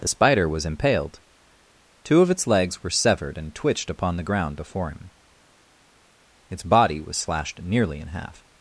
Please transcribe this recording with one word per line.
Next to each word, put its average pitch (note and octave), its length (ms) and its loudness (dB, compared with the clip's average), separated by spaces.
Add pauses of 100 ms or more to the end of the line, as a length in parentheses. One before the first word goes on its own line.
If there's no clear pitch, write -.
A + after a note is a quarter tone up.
The - 60 -6
spider G#2+ 420 4
was D#2 180 -2
impaled. D#2+ 540 -2 (840)
Two D#3+ 160 6
of F3+ 100 4
its - 160 -2
legs F#2 360 2
were F#2 60 -4
severed E2 480 0
and D#2 160 -8
twitched - 360 -2
upon F2 260 -2
the F2 80 -6
ground E2+ 320 -2
before E2 340 -6
him. F#2 220 -16 (1400)
Its F#2 140 -12
body F2 380 4
was D#2 160 -10
slashed - 440 -4
nearly F2+ 380 0
in D2 100 -14
half. D#2+ 380 -12 (140)